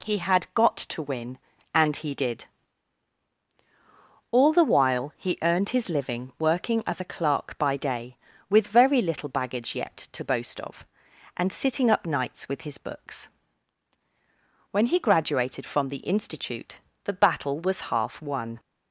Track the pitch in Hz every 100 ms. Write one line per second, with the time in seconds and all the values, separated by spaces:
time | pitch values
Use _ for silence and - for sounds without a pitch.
0 | - 208 170 185 - - 226 - - -
1 | 147 127 120 127 _ _ _ 160 156 147
2 | 151 135 127 117 - _ _ _ _ _
3 | _ _ _ _ _ _ _ _ _ _
4 | _ _ _ 247 285 320 285 156 131 127
5 | 143 _ 185 - 170 175 202 247 233 151
6 | 131 120 131 _ 156 175 - 226 196 170
7 | 180 - 156 143 - - 143 135 143 123
8 | 120 - _ - _ 214 202 226 262 269
9 | 175 156 143 135 127 127 120 127 - -
10 | - - - 120 120 - - - - _
11 | _ _ - - 185 - 269 - 240 -
12 | 165 143 127 - - 139 - - - 113
13 | - - - _ _ _ _ _ _ _
14 | _ _ _ _ _ _ _ 202 240 349
15 | 254 180 - 135 127 - - 147 135 135
16 | - 208 - - - 117 - - _ _
17 | - 180 190 151 143 147 180 185 - 117
18 | 110 - 147 135 117 113 _ _ _